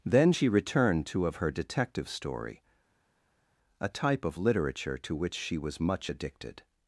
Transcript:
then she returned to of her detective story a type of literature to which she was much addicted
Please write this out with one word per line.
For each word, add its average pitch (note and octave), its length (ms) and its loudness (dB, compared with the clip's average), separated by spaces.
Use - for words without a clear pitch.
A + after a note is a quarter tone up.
then C#3 280 6
she D#3 180 4
returned G2+ 600 4
to F2+ 200 0
of D#2+ 100 -2
her D#2+ 140 0
detective D#2+ 580 -4
story A1+ 540 -8
a G2+ 80 -2
type C#3 380 -2
of D#2+ 120 -2
literature E2 600 -2
to - 180 -6
which E2+ 180 -2
she - 240 -6
was D2 220 -6
much F2+ 300 -2
addicted - 560 -10